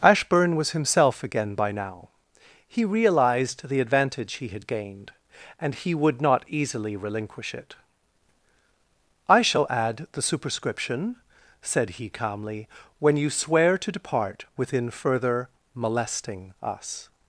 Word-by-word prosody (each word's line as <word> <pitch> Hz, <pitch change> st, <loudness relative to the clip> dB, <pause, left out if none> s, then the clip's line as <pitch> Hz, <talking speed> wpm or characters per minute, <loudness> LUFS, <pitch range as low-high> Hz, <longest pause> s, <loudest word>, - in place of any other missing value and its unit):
Ashburn 175 Hz, -4 st, +7 dB
was 155 Hz, -2 st, +1 dB
himself 145 Hz, -5 st, +4 dB
again 105 Hz, -2 st, -3 dB
by 105 Hz, 0 st, 0 dB
now. 95 Hz, -3 st, -9 dB, 0.6 s
He 235 Hz, -, 0 dB
realized 130 Hz, -, +3 dB
the 135 Hz, -1 st, 0 dB
advantage 135 Hz, -1 st, +1 dB
he 125 Hz, -, -8 dB
had 105 Hz, -2 st, -12 dB
gained, 100 Hz, -2 st, -8 dB, 0.5 s
and 140 Hz, -, -3 dB
he 180 Hz, -2 st, -3 dB
would 155 Hz, -4 st, +2 dB
not 145 Hz, -5 st, +4 dB
easily 125 Hz, -9 st, -3 dB
relinquish 105 Hz, +1 st, -7 dB
it. -, -, -13 dB, 1.5 s
"I -, -, +9 dB
shall -, -, +4 dB
add 115 Hz, 0 st, -2 dB
the -, -, -6 dB
superscription," 235 Hz, +6 st, -2 dB, 0.4 s
said 90 Hz, -, 0 dB
he 115 Hz, +1 st, -10 dB
calmly, 105 Hz, -1 st, -7 dB, 0.3 s
"when 150 Hz, 0 st, +5 dB
you 150 Hz, +1 st, +1 dB
swear 165 Hz, +6 st, +4 dB
to 210 Hz, +3 st, -5 dB
depart 105 Hz, -, -4 dB
within 125 Hz, -2 st, -2 dB
further 125 Hz, -1 st, -1 dB, 0.3 s
molesting 110 Hz, -5 st, -4 dB
us." -, -, -8 dB
125 Hz, 130 wpm, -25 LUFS, 105-150 Hz, 1.5 s, I